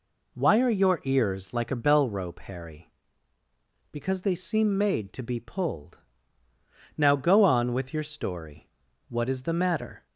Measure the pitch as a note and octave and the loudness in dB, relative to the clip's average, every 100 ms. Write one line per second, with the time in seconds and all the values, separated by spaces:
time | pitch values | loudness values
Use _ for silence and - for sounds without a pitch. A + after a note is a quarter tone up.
0 | _ _ _ B2 C3+ G#3+ B3+ G3+ F#3+ F3+ | _ _ _ 0 2 4 2 2 2 2
1 | C3+ C3+ G#2 F#2+ F#2+ A#2+ A#2 B2 D3 D3+ | 2 2 2 -2 -4 -4 -2 0 4 4
2 | C3 G2+ F2+ - - F2 E2 D2+ - _ | 4 -2 -4 -8 -12 -10 -10 -14 -18 _
3 | _ _ _ _ _ _ _ _ _ D3 | _ _ _ _ _ _ _ _ _ -8
4 | F#3 F#3+ G3 F3 - A3 G#3+ G3 G#3 C#3 | -4 -2 0 -2 0 2 2 2 0 0
5 | G2+ - A#2 A#2+ - - E3+ E2 D2+ - | -4 -8 -6 -6 -6 -4 -4 -4 -12 -20
6 | _ _ _ _ _ _ _ _ - - | _ _ _ _ _ _ _ _ -16 0
7 | D3 C#3+ D3 G#3 G3 B2+ A#2+ B2 B2+ D#3 | 2 2 4 4 6 4 2 -2 -2 -6
8 | D3+ - G#2 F2 D#2+ D2 _ _ _ _ | -6 -6 -4 -4 -8 -14 _ _ _ _
9 | _ A#2 A#2 C3 B2+ E3 F3+ E3+ - - | _ -4 -2 -2 -2 -2 0 -2 -6 -14
10 | _ | _